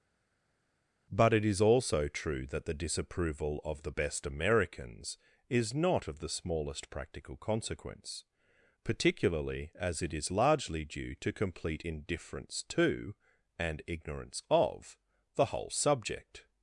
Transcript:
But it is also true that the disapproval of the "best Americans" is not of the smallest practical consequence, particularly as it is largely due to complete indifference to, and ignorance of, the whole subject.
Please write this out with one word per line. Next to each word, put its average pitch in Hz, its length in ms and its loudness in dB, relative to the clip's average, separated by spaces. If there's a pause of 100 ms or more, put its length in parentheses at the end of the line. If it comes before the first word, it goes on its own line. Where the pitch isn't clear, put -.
(1120)
But 113 220 8
it 107 120 6
is 104 160 4
also 107 460 6
true 69 400 -4
that 76 180 -6
the 82 100 -4
disapproval 76 880 -2
of 78 180 -6
the 80 80 -6
"best 73 380 -2
Americans" 73 880 0 (320)
is 120 240 0
not 151 360 2
of 73 100 -10
the 80 100 -6
smallest 78 640 -4
practical 71 460 -10
consequence, - 880 -6 (580)
particularly 76 920 0
as 90 280 -2
it 78 100 -2
is 78 200 -4
largely 104 500 2
due 65 340 -8
to - 140 -2
complete 87 540 -4
indifference 78 840 -8
to, 104 440 0 (440)
and 80 280 -2
ignorance 71 640 -8
of, 147 480 2 (360)
the 139 120 4
whole 53 240 -6
subject. - 760 -2 (180)